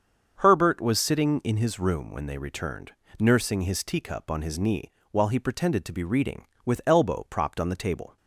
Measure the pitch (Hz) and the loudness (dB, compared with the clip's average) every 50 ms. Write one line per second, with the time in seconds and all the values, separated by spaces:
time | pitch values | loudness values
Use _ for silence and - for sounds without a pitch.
0 | _ _ _ _ _ _ _ - - 196 196 151 170 170 - - 95 120 113 - | _ _ _ _ _ _ _ 4 6 6 6 8 6 2 2 0 0 0 0 0
1 | - - 156 147 151 147 135 127 - 113 107 107 117 113 - - 90 92 87 76 | 0 0 0 2 2 2 0 0 0 -2 0 0 0 -2 -2 0 0 0 0 -2
2 | 62 53 50 64 73 69 69 69 69 69 - - - 73 60 50 50 - - _ | -6 -10 -10 -8 -8 -8 -8 -8 -8 -10 -8 -6 -8 -6 -8 -10 -14 -18 -20 _
3 | _ _ - - 107 113 123 117 - - 113 98 90 92 95 - - - - 165 | _ _ -4 2 4 6 6 4 4 0 -2 -2 -2 -2 -4 -4 -4 -4 -6 -6
4 | - - 76 - _ - 80 78 76 80 76 80 95 113 107 82 - - _ _ | -6 -6 -10 -10 _ -6 -6 -4 -4 -6 -4 -2 0 0 0 -2 -6 -12 _ _
5 | _ _ - 104 104 104 110 123 - 135 - - 170 180 147 98 - - 87 95 | _ _ 0 2 2 2 0 -2 -2 -4 -4 -2 -2 0 0 -2 -4 -4 -6 -6
6 | 85 85 110 135 135 - - - - _ _ _ _ 123 120 - - - 160 170 | -4 -2 0 0 0 -2 -6 -10 -18 _ _ _ _ -2 -2 0 2 4 4 4
7 | 135 92 71 52 - _ - - 78 73 - - 85 87 90 - - 101 80 - | 4 2 -2 -4 -6 _ -4 -4 -4 -2 -2 -4 -2 -2 -2 -4 -2 -4 -4 -4
8 | - - _ _ _ | -8 -16 _ _ _